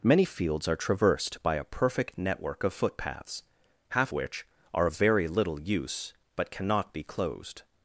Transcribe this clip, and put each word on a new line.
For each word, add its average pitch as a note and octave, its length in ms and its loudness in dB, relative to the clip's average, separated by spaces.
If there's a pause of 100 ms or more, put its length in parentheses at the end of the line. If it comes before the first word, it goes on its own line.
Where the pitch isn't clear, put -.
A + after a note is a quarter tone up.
Many E3+ 220 8
fields D#2+ 420 -2
are E2 80 2
traversed - 680 2
by D#2+ 120 2
a D2 80 -4
perfect - 540 -2
network F2+ 460 -4
of G2 100 0
footpaths, - 720 -6 (460)
half B2+ 220 0
which - 340 -4 (280)
are E2+ 120 4
of D#2+ 120 2
very G#2 320 4
little E2+ 320 0
use D#2+ 540 -4 (220)
but - 140 -2
cannot G2+ 420 -2
be D#2 120 -8
closed. - 580 -6 (220)